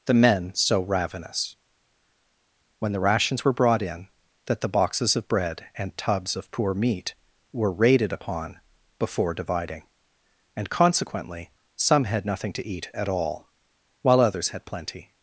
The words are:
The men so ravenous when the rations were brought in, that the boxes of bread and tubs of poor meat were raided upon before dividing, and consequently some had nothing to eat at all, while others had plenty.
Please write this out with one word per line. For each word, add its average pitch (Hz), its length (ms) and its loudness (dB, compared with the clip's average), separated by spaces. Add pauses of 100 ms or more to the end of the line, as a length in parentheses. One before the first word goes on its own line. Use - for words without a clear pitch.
The 131 80 2
men 104 420 4
so - 260 0
ravenous 90 720 -4 (1300)
when 104 120 0
the 98 60 -2
rations 107 460 2
were 135 80 4
brought 117 300 4
in, 87 240 -8 (400)
that - 140 0
the - 60 -2
boxes 101 480 2
of 110 120 -4
bread 87 400 -2 (100)
and 98 200 -6
tubs 95 380 -2
of - 140 -8
poor 98 240 -2
meat 101 400 -2 (400)
were 110 180 0
raided 113 400 4
upon 82 480 -6 (380)
before 90 380 0
dividing, 85 480 -4 (720)
and 104 140 -6
consequently 92 840 -2 (240)
some 147 300 2
had 101 200 -4
nothing 101 280 -4
to - 120 -8
eat 90 280 -8
at 104 160 -4
all, 82 400 -4 (520)
while 127 200 6
others 95 280 0
had - 160 -10
plenty. 90 460 -12 (120)